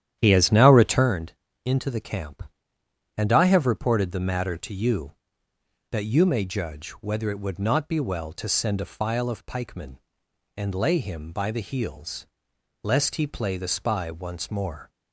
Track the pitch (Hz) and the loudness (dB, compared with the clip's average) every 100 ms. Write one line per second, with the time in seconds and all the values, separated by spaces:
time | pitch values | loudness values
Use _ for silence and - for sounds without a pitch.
0 | _ _ 110 95 95 107 135 131 110 - | _ _ 6 6 6 6 8 8 6 4
1 | 131 90 82 _ _ _ 123 131 139 117 | 2 0 -6 _ _ _ -2 -2 -2 -6
2 | - 98 76 - - _ _ _ _ _ | -6 -8 -8 -12 -18 _ _ _ _ _
3 | _ - 104 120 180 185 127 107 123 113 | _ -2 4 4 6 4 4 0 0 0
4 | 95 90 92 90 92 80 - 98 117 98 | 0 -2 -2 -2 -4 -6 -8 -2 0 -2
5 | 71 _ _ _ _ _ _ _ _ 110 | -4 _ _ _ _ _ _ _ _ -6
6 | 107 127 185 123 95 104 82 76 - - | 0 2 4 2 -2 -4 -6 -8 -14 -12
7 | 101 107 107 101 101 95 101 143 151 160 | -6 -4 -4 -4 -6 -2 0 0 -2 -4
8 | 117 87 78 - 110 - 113 101 92 - | -2 -4 -6 -8 -4 -2 -2 -4 -6 -6
9 | 107 117 123 113 - 127 123 - 67 67 | -4 -2 -4 -6 -8 -8 -8 -10 -12 -16
10 | _ _ _ _ _ - 101 92 120 175 | _ _ _ _ _ -6 -4 -2 0 0
11 | 87 82 78 90 101 113 - 131 95 71 | -2 -8 -8 -6 -4 -4 -6 -6 -6 -8
12 | 80 - - _ _ _ _ _ 104 131 | -12 -14 -16 _ _ _ _ _ 0 0
13 | - - 147 - 104 92 90 - 120 104 | 0 -2 -4 -2 -2 -2 -4 -2 0 0
14 | 82 82 87 87 - 104 95 78 - _ | -2 -6 -8 -8 -6 -4 -4 -6 -16 _
15 | _ | _